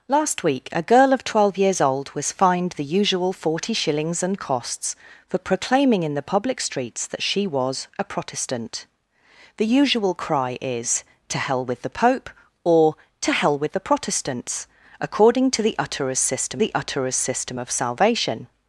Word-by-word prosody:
Last 300 +3 +1
week 130 -2 -1
a 170 - -2
girl 260 - +7
of 260 - 0
twelve 205 -3 +2
years 195 -3 +3
old 140 -2 +1
was 145 -1 -2
fined 180 -2 +2
the 150 - -6
usual 185 +3 +1
forty 170 +6 -3
shillings 160 -2 -1
and 195 +2 -2
costs 130 -3 -3 0.3
for 185 - -1
proclaiming 220 +3 +2
in 150 -2 -3
the 145 - -4
public 205 - -1
streets 125 -6 -4
that - - -9
she 195 +1 +1
was 130 -7 -3
"a - - 0
Protestant." 115 -4 -6 0.7
The 215 - 0
usual 235 -6 +3
cry 125 -6 -2
is, 120 -3 -1 0.3
"To - - -2
hell 130 -2 -1
with 125 -1 -6
the - - -6
Pope!" 245 +3 +1 0.3
or 160 -3 +5 0.3
"To 305 - +1
hell 145 - +3
with 150 0 -3
the 195 - -3
Protestants!" 290 +7 -2 0.3
according 250 +5 +4
to 225 - +1
the 220 -1 0
utterer's 130 -2 -1
system 130 - +1
the 220 -1 +1
utterer's 140 -2 -2
system 125 0 -2
of 120 0 -6
salvation. 195 - +1
180 Hz, 165 wpm, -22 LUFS, 135-215 Hz, 0.7 s, girl